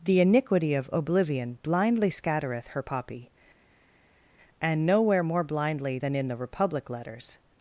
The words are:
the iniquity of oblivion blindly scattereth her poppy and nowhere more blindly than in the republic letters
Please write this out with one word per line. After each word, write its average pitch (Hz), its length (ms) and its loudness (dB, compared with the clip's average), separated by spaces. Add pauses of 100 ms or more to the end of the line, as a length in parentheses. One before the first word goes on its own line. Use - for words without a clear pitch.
the 185 160 4
iniquity 180 540 4
of 131 180 -2
oblivion 147 680 0
blindly 208 480 2
scattereth 147 600 -4
her 139 120 -6
poppy 123 520 -10 (1300)
and 160 260 0
nowhere 196 380 4
more 165 200 0
blindly 143 540 -2
than 139 200 -2
in 135 120 -2
the 123 80 -4
republic 139 540 -4
letters 117 480 -12 (220)